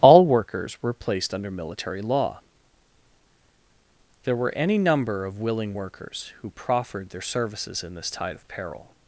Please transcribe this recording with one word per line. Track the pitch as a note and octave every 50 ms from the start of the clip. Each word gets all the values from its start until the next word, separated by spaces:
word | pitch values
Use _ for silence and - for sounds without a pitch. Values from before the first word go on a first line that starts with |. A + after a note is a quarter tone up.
All | - C3+ D3+ F3+ F#3
workers | D#3+ B2+ A2+ G#2 - - F#2+ F2 - - -
were | - A#2+ A#2+
placed | _ - - G2+ F#2+ - - -
under | G2 G2+ G2+
military | F#2+ F2+ E2 D#2+ F2 - - F#2 F#2 G2
law. | G#2 A2 C3 C#3+ B2 - - - _ _ _ _ _ _ _ _ _ _ _ _ _ _ _ _ _ _ _ _ _ _ _ _ _ _ _ _ _ _ _ _ _ _ _ _ _
There | C3 B2
were | A#2+ B2 - -
any | - D#3 F#3 G#3+
number | G#3 F#3+ F3 D#3 C#3+ B2 A2 G#2 F#2+ F#2+
of | F#2+ G2 G#2
willing | A2 A2+ A2+ A2 A2 G#2
workers | G2+ G2+ G2 F#2 - - - - - - - - - -
who | - G#2
proffered | - - - - B2 B2 A#2 - - G2 F#2+ F2+
their | - F2+
services | - - - B2+ A#2 G#2+ G#2 - - - - - -
in | E2+ F2+
this | E2+ D#2+ -
tide | - - F2 F#2 D#2+
of | - - -
peril. | - - F#2 E2+ D2 G#1+ - - - _ _